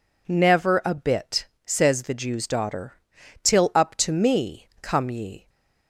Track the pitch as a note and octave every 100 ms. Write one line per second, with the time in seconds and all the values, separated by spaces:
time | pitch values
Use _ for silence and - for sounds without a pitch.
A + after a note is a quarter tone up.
0 | _ _ - F3 F3+ F3+ F#3 F#3 - D3+
1 | - A#2 - - - _ - - D3+ B2+
2 | B2+ B2 B2+ A#2 - A#2+ G#2+ F#2+ A2 _
3 | _ _ - - - G3+ F3 E3 D#3+ -
4 | - D#3+ A#3 B3 G#2+ D2+ _ _ - D3
5 | B2+ A#2 G2+ - _ _ _ _